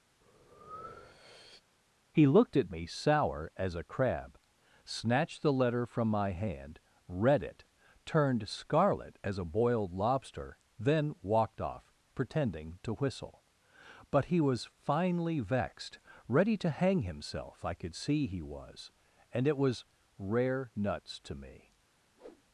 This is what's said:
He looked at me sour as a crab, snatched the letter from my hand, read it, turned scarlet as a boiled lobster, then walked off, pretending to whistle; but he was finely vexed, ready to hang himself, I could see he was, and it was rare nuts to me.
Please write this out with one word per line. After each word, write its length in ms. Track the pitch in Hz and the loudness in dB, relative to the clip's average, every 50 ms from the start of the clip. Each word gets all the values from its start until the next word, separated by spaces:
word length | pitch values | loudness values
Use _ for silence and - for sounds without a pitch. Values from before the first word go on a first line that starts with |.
| _ _ _ _ _ _ _ _ - - 1077 1077 1077 1077 1077 1077 1077 1077 1077 1077 1077 - - - - - - - - - - - _ _ _ _ _ _ _ _ _ _ _ | _ _ _ _ _ _ _ _ -20 -20 -20 -20 -18 -16 -14 -14 -14 -16 -18 -18 -20 -20 -20 -20 -20 -20 -20 -20 -20 -20 -20 -20 _ _ _ _ _ _ _ _ _ _ _
He 120 | 160 151 | 6 6
looked 320 | 135 143 202 247 - - | 8 8 6 6 6 2
at 160 | 151 117 87 | 0 0 0
me 160 | 85 82 85 | -6 -8 -8
sour 680 | - - - - 151 151 151 131 85 67 73 80 - _ - | -8 -10 -4 0 0 2 2 2 0 -2 -4 -8 -10 _ -4
as 160 | 95 95 82 | -4 -4 -4
a 100 | 85 80 | -6 -8
crab, 540 | - - - 131 120 87 73 - - - - _ _ _ _ _ _ _ - _ | -8 -2 0 0 0 0 -2 -6 -10 -18 -20 _ _ _ _ _ _ _ -20 _
snatched 560 | - - - - 110 120 135 165 - - - | -12 -12 -4 0 0 2 2 0 -2 -6 -2
the 100 | - 156 | 0 0
letter 320 | 139 131 127 120 117 120 120 | 2 4 2 2 2 0 -2
from 240 | - - 123 117 113 | -2 -2 0 0 2
my 220 | 104 104 101 98 | 2 2 0 0
hand, 480 | 95 82 113 101 78 67 67 73 80 - _ _ _ _ _ | -2 -2 -4 -4 -4 -6 -10 -14 -16 -18 _ _ _ _ _
read 360 | - 87 90 107 127 147 120 | -10 -4 2 4 4 4 4
it, 220 | 78 58 - - - _ _ _ _ _ _ _ _ | 0 -6 -12 -16 -20 _ _ _ _ _ _ _ _
turned 420 | - - 160 143 135 127 113 107 - | -2 2 2 4 4 2 0 -2 -4
scarlet 680 | - - - - 143 151 185 202 139 60 58 76 - - | -12 -14 -6 0 2 2 4 4 2 -2 -4 -14 -16 -8
as 160 | - 98 101 98 | -6 -4 -4 -4
a 60 | 90 | -6
boiled 480 | 82 78 107 117 120 123 113 104 87 | -2 0 2 2 2 2 0 -2 -4
lobster, 680 | 87 92 101 117 135 131 - - - - 69 67 - _ _ _ _ - | -2 -2 0 0 0 0 -4 -8 -14 -12 -12 -12 -14 _ _ _ _ -2
then 360 | 107 135 156 160 147 151 - _ | 0 2 2 2 0 -2 -4 _
walked 400 | - 92 110 110 110 - _ - | -2 2 2 2 2 0 _ -6
off, 320 | 90 71 64 - - _ _ _ _ _ _ | -6 -6 -6 -8 -16 _ _ _ _ _ _
pretending 640 | - 131 - - 156 143 113 80 78 78 82 85 - | -4 -4 -2 0 0 0 0 -2 -6 -10 -12 -14 -10
to 120 | - 123 107 | -6 -6 -4
whistle; 480 | - 143 135 - - - - - _ _ _ _ _ _ _ _ - - - - - - _ | -2 -2 -4 -4 -6 -14 -16 -16 _ _ _ _ _ _ _ _ -20 -20 -20 -20 -20 -8 _
but 160 | - 143 139 | 2 2 2
he 140 | - 170 170 | 4 2 4
was 300 | 151 139 127 110 - - _ _ | 4 4 2 0 -2 -10 _ _
finely 580 | _ - 143 156 180 185 175 175 170 165 165 147 | _ 0 0 2 2 2 0 0 0 0 -2 -2
vexed, 600 | 110 90 131 127 92 69 - - - - - - _ - - - _ - | -2 0 0 0 0 -2 -6 -14 -16 -16 -16 -20 _ -20 -20 -18 _ 2
ready 280 | 117 147 202 226 226 | 4 4 4 4 2
to 140 | 185 - 170 | 2 0 -2
hang 320 | 135 - 175 190 196 180 | 0 2 2 2 4 2
himself, 600 | 110 87 78 73 - - - 76 60 - - - | 0 -2 -6 -8 -10 -8 -8 -8 -10 -10 -14 -8
I 120 | - 85 87 | -6 -6 -6
could 200 | - - 85 82 | -4 -8 -10 -8
see 320 | - - - 147 151 139 | -6 -2 0 0 0 0
he 140 | 101 92 90 | -2 -4 -6
was, 500 | 76 71 73 69 65 - - - - - _ _ _ _ _ _ _ _ | -8 -8 -10 -12 -12 -16 -18 -18 -20 -20 _ _ _ _ _ _ _ _
and 160 | - 117 131 | -4 0 2
it 120 | 151 151 131 | 2 2 4
was 260 | 139 135 120 - - _ _ _ _ _ _ - | 2 2 2 -2 -8 _ _ _ _ _ _ -10
rare 540 | 101 95 110 120 127 131 131 131 135 117 _ | -4 0 2 2 2 2 0 -2 -6 -6 _
nuts 460 | 107 101 101 87 76 _ - - - | -2 -2 0 -2 -4 _ -14 -16 -16
to 140 | _ - 78 | _ -12 -12
me. 400 | 69 69 65 69 - - _ _ _ _ _ _ _ _ _ _ _ - - - _ _ _ | -12 -12 -16 -20 -20 -20 _ _ _ _ _ _ _ _ _ _ _ -20 -20 -20 _ _ _